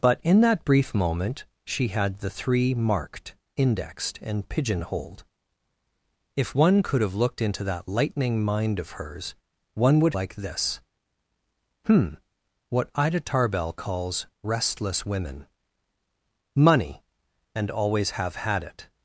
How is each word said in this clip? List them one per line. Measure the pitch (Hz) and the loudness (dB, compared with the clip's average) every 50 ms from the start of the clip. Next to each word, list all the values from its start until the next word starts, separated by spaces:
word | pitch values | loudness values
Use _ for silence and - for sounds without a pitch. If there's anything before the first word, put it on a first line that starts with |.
But | - 123 123 - - | 4 4 2 2 2
in | 165 185 214 | 4 6 6
that | 233 233 226 170 - | 6 4 2 0 2
brief | - 139 139 131 - - | 4 4 4 4 2 0
moment | 104 90 85 82 85 90 107 135 - - _ _ _ _ | 0 0 0 0 0 -2 -4 -4 -6 -12 _ _ _ _
she | - - - 127 110 | -8 -4 -2 -2 -2
had | 95 107 101 101 95 98 | 0 0 -2 -2 -2 -4
the | 101 95 | -8 -8
three | - - - 127 127 123 127 127 127 | -6 -4 -2 0 2 2 2 2 0
marked, | 120 113 110 104 78 - - - - _ - - _ _ _ _ | 0 2 2 2 0 -2 -6 -12 -16 _ -16 -20 _ _ _ _
indexed | - 135 131 113 95 87 - - - - - - - | 0 2 2 2 0 -2 -8 -8 -8 -8 -8 -8 -8
and | - 110 104 104 - _ | -8 -4 -4 -4 -4 _
pigeonholed. | - - - 110 98 85 82 - 95 82 69 82 98 - - _ _ _ _ _ _ _ _ _ _ _ _ _ _ _ _ _ _ _ _ _ _ | -4 -2 -2 0 -2 -2 -2 -4 -4 -6 -6 -8 -14 -18 -20 _ _ _ _ _ _ _ _ _ _ _ _ _ _ _ _ _ _ _ _ _ _
If | - 127 - - | -4 -4 -2 2
one | 127 151 180 196 202 | 4 4 6 6 4
could | 185 - - 123 | 2 2 2 0
have | 110 95 92 | 0 0 2
looked | 101 117 123 - - | 0 0 0 0 -2
into | 113 107 101 - 101 | -2 -2 -2 -2 -4
that | 98 90 87 - | -4 -4 -4 -6
lightning | - 95 110 143 - - 147 131 123 117 110 107 | -4 0 0 0 0 0 -2 -2 0 0 0 0
mind | 101 104 107 110 110 104 92 | 0 0 0 0 0 0 -2
of | 82 - | -4 -8
hers, | - - - 76 78 82 - - - _ _ _ _ _ _ _ _ | -10 -10 -10 -10 -8 -10 -12 -12 -14 _ _ _ _ _ _ _ _
one | 107 117 131 147 156 | 2 4 6 6 6
would | 156 165 - | 4 4 2
like | 95 95 92 - | 0 -4 -4 -6
this: | - 98 90 85 - - - - - _ _ _ _ _ _ _ _ _ _ _ _ _ _ _ _ _ _ _ _ _ | -8 -8 -8 -6 -4 -4 -4 -6 -8 _ _ _ _ _ _ _ _ _ _ _ _ _ _ _ _ _ _ _ _ _
"Hmm! | - 220 180 101 73 69 - _ _ _ _ _ _ _ _ _ _ | 4 4 4 4 2 -4 -12 _ _ _ _ _ _ _ _ _ _
What | 120 123 120 - _ | -2 -2 -2 -2 _
Ida | - 143 156 165 175 | -2 0 0 0 -2
Tarbell | - - - 127 127 110 98 90 82 82 - | -4 -2 0 0 0 2 0 -2 -2 -4 -6
calls | - - 104 92 90 90 90 87 - - _ _ _ - | -8 -6 -4 -4 -4 -4 -4 -6 -6 -10 _ _ _ -4
'Restless | 107 113 117 - - - - 107 98 90 - - | -4 -2 -2 -2 -4 -4 -4 -4 -4 -4 -4 -4
women.' | 98 101 95 87 71 67 69 - _ _ _ _ _ _ _ _ _ _ _ _ _ _ _ _ _ _ _ _ _ _ | -2 -2 -2 -4 -4 -8 -12 -14 _ _ _ _ _ _ _ _ _ _ _ _ _ _ _ _ _ _ _ _ _ _
Money, | 139 147 165 165 131 85 69 67 - _ _ _ _ _ _ _ _ _ _ _ | 6 6 6 6 4 2 -2 -10 -16 _ _ _ _ _ _ _ _ _ _ _
and | 110 104 98 | -4 -4 -2
always | - 107 104 104 107 104 101 - | -2 -2 0 0 2 0 0 -2
have | - - 92 90 - | -2 -4 -4 -4 -6
had | - - 110 104 92 78 | -6 -4 -4 -4 -4 -4
it. | 78 - - - _ _ _ | -8 -14 -18 -20 _ _ _